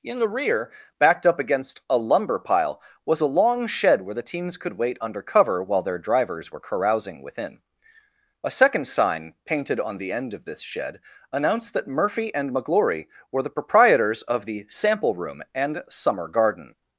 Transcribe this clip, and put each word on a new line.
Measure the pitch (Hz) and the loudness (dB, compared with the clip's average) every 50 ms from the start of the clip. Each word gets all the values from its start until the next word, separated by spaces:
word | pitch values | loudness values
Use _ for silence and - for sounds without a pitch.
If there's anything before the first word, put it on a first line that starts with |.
| - | -10
In | 233 240 254 | -8 -2 0
the | 233 214 | 0 0
rear, | 202 262 294 226 135 107 117 - - - - _ _ _ | 0 -2 0 0 0 0 -2 -6 -12 -20 -20 _ _ _
backed | 147 156 175 170 - | 4 6 6 6 4
up | 175 165 - | 2 2 2
against | 131 113 143 131 131 - - - _ - | 0 0 0 0 0 -8 -12 -14 _ 0
a | 139 | 0
lumber | 120 113 110 143 196 214 147 117 92 | 0 4 4 2 2 2 0 -2 -4
pile, | - - 98 87 80 73 73 - - - - _ _ | 2 2 2 2 2 0 -4 -8 -14 -20 -20 _ _
was | - 160 156 | -2 0 2
a | 156 | 2
long | 139 143 165 165 240 240 240 240 | 2 4 4 4 4 2 0 -2
shed | 214 - - - 190 151 104 | -4 -2 2 4 4 4 4
where | 95 95 104 | 2 -6 -8
the | 117 - | -8 -8
teams | - - 170 180 180 170 | -6 -8 -6 -6 -6 -8
could | - - - 101 | -6 -8 -8 -4
wait | 95 117 123 - - | -2 -2 -2 -2 -4
under | 113 110 101 104 | -8 -8 -8 -8
cover | - - - 107 185 117 95 90 | -10 -6 -2 0 0 0 0 -2
while | 92 90 101 95 87 | -2 0 0 0 0
their | 95 90 87 | -2 -6 -4
drivers | - 107 117 131 120 - 87 82 78 - | -2 0 0 0 0 -2 -6 -10 -10 -12
were | - | -14
carousing | 76 - - 107 92 95 104 110 113 101 98 82 69 | -16 -8 -6 -4 0 2 2 0 0 -2 -8 -12 -12
within. | 67 69 _ - 107 82 - _ _ _ _ _ _ _ _ - _ _ _ _ _ _ _ _ | -16 -14 _ -10 -10 -10 -12 _ _ _ _ _ _ _ _ -20 _ _ _ _ _ _ _ _
A | - 139 | -6 -4
second | - - 262 269 - 190 131 | 4 4 4 4 4 -2 -4
sign, | - - - 113 95 85 80 80 82 _ _ _ | -2 2 2 2 2 2 -4 -8 -14 _ _ _
painted | - 156 147 139 - 135 110 | -6 -4 -4 -2 -2 -2 -2
on | 104 110 101 | -2 -4 -4
the | 90 98 92 98 | -6 -6 -6 -4
end | 120 131 123 101 | -6 -6 -8 -10
of | 85 _ | -10 _
this | 80 78 - | -12 -10 -10
shed, | - - - 82 67 67 - - _ - - - _ _ - | -10 -10 -8 -8 -8 -8 -10 -14 _ -20 -20 -20 _ _ -4
announced | 139 147 160 214 233 226 - - | -2 0 0 0 -2 -4 -4 -6
that | - - - | -6 -6 -4
Murphy | 131 147 190 208 - 233 226 220 - | -2 0 0 0 -2 -4 -6 -4 -4
and | 147 143 139 | -4 -4 -2
McGlory | 123 131 127 - 165 208 190 110 85 78 76 _ _ - - _ | -4 -4 -2 2 2 2 4 2 0 -2 -6 _ _ -20 -16 _
were | - 131 127 | -4 -4 -4
the | 127 | -2
proprietors | _ 151 143 - - 214 240 233 165 117 110 107 113 - | _ -8 -4 4 6 8 8 8 8 6 4 2 0 -2
of | - - 120 117 107 | -2 -2 -4 -4 -2
the" | 110 110 104 101 _ | -6 -8 -8 -8 _
sample | - - - 208 214 208 180 123 98 | -4 0 0 0 0 2 0 -2 -2
room | 87 85 76 71 71 76 _ _ | -2 -6 -8 -8 -12 -16 _ _
and | 131 139 147 151 - - - | -4 -4 -2 -4 -8 -8 -6
summer | - - - 143 113 92 85 80 | -4 0 0 0 0 0 -6 -2
garden." | 85 113 113 107 95 85 76 62 _ _ _ _ _ | 2 2 2 2 2 -2 -16 -20 _ _ _ _ _